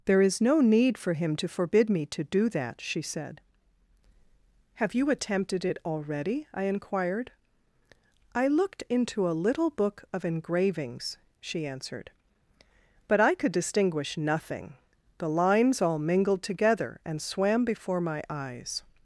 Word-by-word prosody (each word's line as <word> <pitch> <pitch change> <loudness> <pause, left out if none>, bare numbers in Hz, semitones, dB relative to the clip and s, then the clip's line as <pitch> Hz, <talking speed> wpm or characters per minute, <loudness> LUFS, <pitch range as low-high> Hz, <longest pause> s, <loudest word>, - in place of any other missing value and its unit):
"There 195 -2 +6
is 195 +2 +4
no 285 +7 +5
need 235 0 +6
for 180 - -2
him 165 -1 -1
to 165 +4 -3
forbid 190 +6 +3
me 165 -8 0
to 160 - -5
do 195 +10 +2
that," - - -5
she - - -4
said. - - -7 1.4
"Have 220 0 -2
you 275 +4 +3
attempted 195 -6 -1
it 185 - -1
already?" 155 - -4
I 190 - -3
inquired. 195 +2 -2 1.0
"I 245 +2 +2
looked 345 +8 +1
into 235 -6 +1
a 165 -1 -2
little 280 - +2
book 205 -7 -2
of 190 -2 -5
engravings," 165 -4 -2 0.2
she 160 -4 -5
answered. 135 -1 -10 1.0
"But 210 0 +5
I 225 +11 +6
could 285 -6 0
distinguish 175 -4 0
nothing. 155 0 -3 0.5
The 165 - -3
lines 200 +9 +4
all 165 -3 +1
mingled 185 +4 +2
together 215 +5 +1
and 155 -3 -6
swam 205 +8 +1
before 200 -6 -2
my 155 -3 -3
eyes." 135 -4 -6
190 Hz, 145 wpm, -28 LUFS, 165-225 Hz, 1.4 s, There